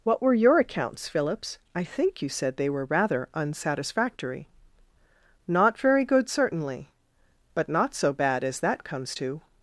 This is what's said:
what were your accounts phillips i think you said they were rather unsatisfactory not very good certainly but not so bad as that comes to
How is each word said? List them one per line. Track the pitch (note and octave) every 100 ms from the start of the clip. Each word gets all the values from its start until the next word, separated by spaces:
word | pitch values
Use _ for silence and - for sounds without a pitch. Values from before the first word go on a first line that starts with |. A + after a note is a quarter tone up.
what | A3+ A3+
were | C4
your | A#3+ A#3 D#4+
accounts | - F3+ B2 - -
phillips | D#3+ D3 G#3+ - - _
i | F3
think | F3 - F#4 -
you | C#3
said | - C3+ C3
they | C#3+
were | C#3+
rather | C3+ D#3 G#3 B2+ C3
unsatisfactory | D#3+ D3 D3+ D#3 C#3+ D3 - A#3+ - B2+ C3+ D3+ _ _ _ _ _ _ _ _ _ -
not | F3 G#3+ G#3+
very | C4+ C4+
good | C4 C4 -
certainly | - C4 E3 C#3+ B2+ C#3+ _ _ _ _ _ _
but | - D3+
not | D#3+ C4
so | - D3+
bad | C#3 C#3 B2+
as | C3 B2+
that | E3+ A#3+
comes | - C3+ B2+
to | - C3 D3+ _ _